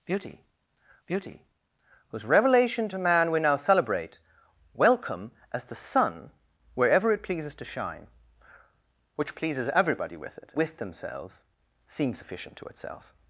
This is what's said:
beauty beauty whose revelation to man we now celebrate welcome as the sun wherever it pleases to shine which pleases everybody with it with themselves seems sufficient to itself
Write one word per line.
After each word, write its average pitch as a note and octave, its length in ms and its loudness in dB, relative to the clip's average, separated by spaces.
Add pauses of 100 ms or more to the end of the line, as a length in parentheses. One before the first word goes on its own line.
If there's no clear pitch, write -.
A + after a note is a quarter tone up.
beauty F3+ 340 -6 (680)
beauty - 340 -6 (720)
whose G#2+ 140 -8
revelation A#3+ 640 4
to F#3+ 100 -6
man E3+ 320 4
we D#3+ 100 2
now D3 160 4
celebrate A2+ 640 2 (540)
welcome C3 580 2 (220)
as B2 120 -6
the - 100 -12
sun B2 560 -2 (440)
wherever D#3+ 360 4
it G#3 140 -2
pleases D#3 300 -6
to B2 100 -12
shine E2 420 -8 (1080)
which - 180 -4
pleases C3+ 400 -2
everybody B2+ 400 0
with D2+ 220 -12
it - 200 -20
with D#3 220 0
themselves E2+ 680 -10 (420)
seems B2+ 320 -4
sufficient - 400 -14
to - 80 -16
itself - 480 -14 (160)